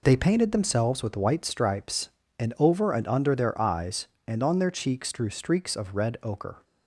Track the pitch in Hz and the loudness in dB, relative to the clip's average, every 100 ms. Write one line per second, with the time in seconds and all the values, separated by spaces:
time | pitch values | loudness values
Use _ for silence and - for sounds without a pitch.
0 | 143 131 175 226 226 214 190 120 117 131 | 6 4 4 4 2 2 0 2 0 0
1 | 110 101 101 160 - - 117 101 - - | -4 0 0 0 -4 0 0 0 -4 -6
2 | - _ _ - 117 - 151 175 214 117 | -6 _ _ -6 -6 4 4 4 0 0
3 | - 127 143 131 117 - 110 85 87 - | 0 0 2 0 0 0 0 0 -4 -8
4 | - _ - 113 139 185 180 180 139 127 | -10 _ -6 -2 0 2 0 -2 -4 -4
5 | - - 110 - - 175 180 - 95 98 | -6 -4 -4 -4 -2 -2 -2 -8 -4 -2
6 | 110 120 113 101 - - _ _ | -2 -2 -8 -8 -10 -14 _ _